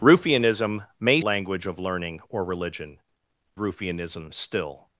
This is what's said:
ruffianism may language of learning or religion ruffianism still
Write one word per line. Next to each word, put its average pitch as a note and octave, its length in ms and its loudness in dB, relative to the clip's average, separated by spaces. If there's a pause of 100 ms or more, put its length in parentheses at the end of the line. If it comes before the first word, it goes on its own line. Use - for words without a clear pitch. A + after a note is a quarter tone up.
ruffianism A#2 760 6 (180)
may C3 220 2
language G2 460 -2
of F2 100 -6
learning F2+ 520 -6
or G2+ 160 -4
religion F2 540 -8 (600)
ruffianism E2+ 760 -6
still D2+ 560 -6 (120)